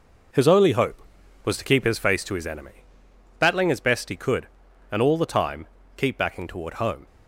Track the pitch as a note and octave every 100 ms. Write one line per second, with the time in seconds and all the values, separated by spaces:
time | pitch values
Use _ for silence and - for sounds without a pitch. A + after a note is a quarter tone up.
0 | _ - _ - C3+ G3 F#3+ A2 F2+ -
1 | - - - - - G2 - C3+ A#2 A2
2 | G#2 F#2+ - F#2 D#2+ D2+ C#2 - - -
3 | - - _ - D#3+ F#3 F#3 B2+ B2 A#2+
4 | - G2+ - G#2 - _ - _ - G#2
5 | C3 D#3+ E3 A2 D2+ D2 - - - -
6 | C3+ - F2 - F2 F#2 E2 - A2+ C#2+
7 | - -